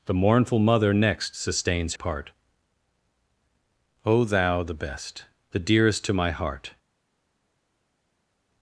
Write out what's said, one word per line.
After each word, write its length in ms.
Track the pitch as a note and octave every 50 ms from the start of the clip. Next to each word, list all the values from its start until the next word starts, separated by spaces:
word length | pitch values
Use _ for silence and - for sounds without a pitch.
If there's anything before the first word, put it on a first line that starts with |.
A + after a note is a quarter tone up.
| _
The 80 | - G2
mournful 440 | F2+ F#2 G#2 A2+ B2 A#2+ - B2 A2
mother 340 | G#2 A2 A#2 A2+ G#2+ G2+ G2+
next 420 | G#2 A2 G#2+ F2 - - - -
sustains 600 | - - F#2 F2 - - F#2 F2 F2 E2+ D#2+
part: 380 | - - - F2 D#2 C#2+ C#2+ - _ _ _ _ _ _ _ _ _ _ _ _ _ _ _ _ _ _ _ _ _ _ _ _ _ _ _ _ _ _ _ _ _ _
"O 220 | _ G#2+ A2 A#2+ A#2+
thou, 380 | G#2 G#2 F#2+ F2+ F2+ F2 F2
the 100 | F2 E2
best, 540 | F2 D2+ - D2 C#2 - - - - - - _ _ _ _ _
the 80 | - G2+
dearest 440 | E2+ G#2 G#2+ A2 A2 A2 G#2 - -
to 80 | -
my 180 | G2+ F#2 F2 F2
heart! 420 | D#2+ - F2 D2+ C#2 C#2 - - - _ _ _ _ _ _ _ _ _ _ _ _ _ _ _ _ _ _ _ _ _ _ _ _ _ _ _ _ _ _ _ _ _ _ _ _ _